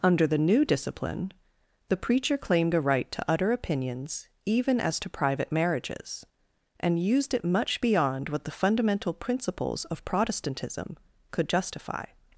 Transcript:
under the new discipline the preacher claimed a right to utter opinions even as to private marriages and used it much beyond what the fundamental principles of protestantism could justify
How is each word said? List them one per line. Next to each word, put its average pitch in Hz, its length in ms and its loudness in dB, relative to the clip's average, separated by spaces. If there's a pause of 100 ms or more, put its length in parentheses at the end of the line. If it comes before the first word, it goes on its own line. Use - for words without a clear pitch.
under 175 220 6
the 151 140 2
new 202 260 4
discipline - 640 -2 (580)
the 185 80 2
preacher 262 380 0
claimed 170 380 2
a 170 80 2
right 135 300 0
to - 160 -6
utter 180 240 2
opinions 131 760 -4 (200)
even 247 320 2
as - 200 -2
to - 100 -8
private 139 420 0
marriages - 760 -2 (540)
and 170 240 2
used 247 320 2
it - 100 -2
much 185 380 0
beyond 139 480 2
what 147 160 -4
the - 120 -8
fundamental 208 560 2
principles - 720 -4
of - 200 -8
protestantism - 920 -4 (360)
could 165 180 0
justify - 560 -4 (320)